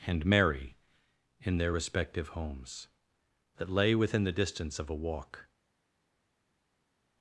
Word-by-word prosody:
and 85 Hz, -4 st, -1 dB
"Mary," 80 Hz, -10 st, +4 dB, 0.6 s
in 90 Hz, -1 st, -1 dB
their 85 Hz, 0 st, +1 dB
respective 85 Hz, -1 st, -2 dB
homes, 70 Hz, -7 st, -9 dB, 0.7 s
that -, -, -7 dB
lay 100 Hz, +4 st, +4 dB
within 110 Hz, -1 st, +2 dB
the 95 Hz, -2 st, -1 dB
distance 90 Hz, -5 st, -2 dB
of 80 Hz, -, -7 dB
a -, -, -3 dB
walk. 80 Hz, 0 st, -8 dB
85 Hz, 115 wpm, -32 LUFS, 80-100 Hz, 0.7 s, Mary